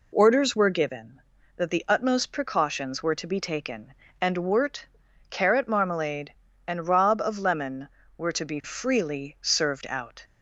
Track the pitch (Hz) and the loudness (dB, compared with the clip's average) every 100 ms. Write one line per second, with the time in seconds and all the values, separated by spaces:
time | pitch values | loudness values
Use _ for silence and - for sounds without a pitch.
0 | _ - 214 254 269 214 202 175 143 123 | _ 6 6 6 2 2 2 2 -2 -4
1 | 117 135 _ _ _ - 170 170 - 208 | -14 -20 _ _ _ -6 -2 -2 2 2
2 | 254 254 - - - 185 151 - 135 131 | 4 0 -2 -6 -2 0 0 -2 -6 -4
3 | 165 156 165 190 - 156 - 113 113 - | -4 -4 -4 -4 -2 -6 -6 -12 -14 -20
4 | - _ 185 175 180 208 285 - - _ | -20 _ 0 0 2 2 0 -6 -20 _
5 | _ _ _ - 190 247 247 214 185 170 | _ _ _ 0 2 2 2 0 0 -2
6 | 151 147 147 _ _ _ - 175 165 180 | -4 -4 -10 _ _ _ -8 -6 2 4
7 | 196 220 - 208 196 160 135 131 139 _ | 6 4 -2 -2 -2 0 -4 -8 -12 _
8 | - - 170 160 151 151 - - 254 254 | -20 -6 -4 -4 -6 -8 -8 -6 0 0
9 | 156 143 139 - - - 151 135 - 131 | 0 -6 -8 -8 -4 0 0 -2 -6 -8
10 | 117 - - _ | -8 -16 -20 _